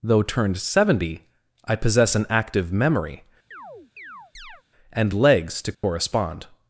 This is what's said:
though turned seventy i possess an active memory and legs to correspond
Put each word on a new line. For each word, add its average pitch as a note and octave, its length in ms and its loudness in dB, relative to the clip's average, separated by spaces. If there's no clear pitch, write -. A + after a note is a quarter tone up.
though G#2+ 200 4
turned G2+ 340 -2
seventy F#2 680 0
i A2 100 0
possess A2+ 400 4
an G#2+ 120 2
active G#2 460 0
memory G2+ 500 0
and G#2+ 240 -2
legs G2+ 480 2
to - 100 -6
correspond E2+ 760 -4